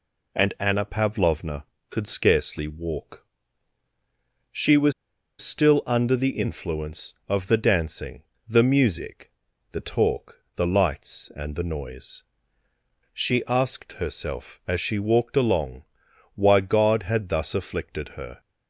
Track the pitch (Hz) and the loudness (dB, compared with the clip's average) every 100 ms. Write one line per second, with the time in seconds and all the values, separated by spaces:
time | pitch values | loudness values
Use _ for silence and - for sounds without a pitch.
0 | _ _ _ 85 101 - 101 101 104 110 | _ _ _ 0 0 2 0 0 -2 0
1 | 107 101 87 78 80 73 - _ _ - | 0 4 2 2 -4 -8 -12 _ _ -6
2 | 104 - 107 87 - - 76 78 85 73 | -6 0 4 4 0 -6 -8 -6 -6 -6
3 | _ - _ _ _ _ _ _ _ _ | _ -20 _ _ _ _ _ _ _ _
4 | _ _ _ _ _ - - 147 143 - | _ _ _ _ _ -4 2 4 4 0
5 | _ _ _ - - - 151 147 - 120 | _ _ _ -10 -8 2 4 4 2 0
6 | 120 127 135 - 92 - 87 78 78 78 | 2 2 0 -2 -4 -4 -6 -4 -6 -8
7 | - _ - 101 90 110 117 92 80 - | -12 _ -2 -2 2 2 4 2 0 -6
8 | 69 - _ _ - 113 123 139 123 82 | -10 -12 _ _ 2 4 6 4 2 0
9 | 73 - - _ _ _ _ 82 - - | -10 -14 -20 _ _ _ _ -8 -6 0
10 | 95 62 - - _ - 87 98 85 76 | 2 0 -10 -20 _ -2 0 2 2 -2
11 | - - - - 73 76 85 76 65 64 | -10 -10 -10 -8 -6 -4 -4 -4 -8 -12
12 | - - _ _ _ _ _ _ _ _ | -14 -16 _ _ _ _ _ _ _ _
13 | _ - - 123 - 123 131 - - - | _ -6 0 0 0 0 0 -4 -14 -8
14 | 80 - 80 64 - - - 90 - 107 | -6 -6 -6 -8 -10 -14 -4 -4 -2 -2
15 | 104 117 - 139 117 90 67 64 _ _ | 2 0 2 0 2 0 -2 -10 _ _
16 | _ _ _ - 101 101 95 107 107 110 | _ _ _ 2 4 4 4 2 4 2
17 | 87 113 90 80 - - - 85 - 80 | 0 -4 0 -4 -2 -6 -4 -8 -6 -10
18 | 73 - 62 62 _ _ | -10 -10 -12 -14 _ _